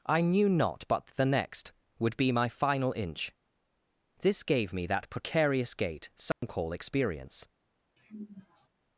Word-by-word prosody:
I 160 +2 +4
knew 190 +4 +5
not 180 -4 +2
but - - 0
the 135 - 0
next 130 -7 0 0.3
Would 115 +1 0
be 130 -2 +4
my 120 0 +3
final 135 +1 +1
inch, 90 -10 -5 0.9
This 195 +2 +4
gave 120 - +1
me 90 -2 -4
that 100 0 -2
precarious 140 -7 +1
gait 80 -4 -4
Some - - -1
call 80 +1 -4
experience. 85 - -2
130 Hz, 135 wpm, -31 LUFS, 100-145 Hz, 0.9 s, knew